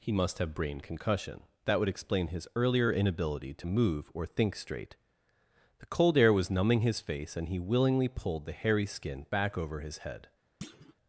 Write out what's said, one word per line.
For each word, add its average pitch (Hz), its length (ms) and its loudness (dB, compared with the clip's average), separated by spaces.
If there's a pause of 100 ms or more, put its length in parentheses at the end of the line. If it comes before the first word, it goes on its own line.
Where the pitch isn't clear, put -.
He - 100 -4
must 92 280 0
have 80 160 -2
brain 71 260 -2
concussion, - 600 -4 (220)
that 104 140 2
would 101 80 2
explain 92 400 0
his 82 280 -8
earlier 123 360 2
inability 80 600 0
to - 140 -10
move 87 480 2
or 85 120 -4
think 104 300 0
straight. - 400 -10 (840)
The - 80 -18
cold 165 300 4
air 117 140 8
was 92 180 2
numbing 98 320 2
his 113 200 0
face 76 340 -8
and 85 140 -4
he 92 100 -2
willingly 131 480 2
pulled 82 380 -4
the 82 80 -8
hairy 107 320 0
skin 69 440 -10
back 101 280 -2
over 78 240 -4
his 76 180 -10
head. 60 300 -12 (800)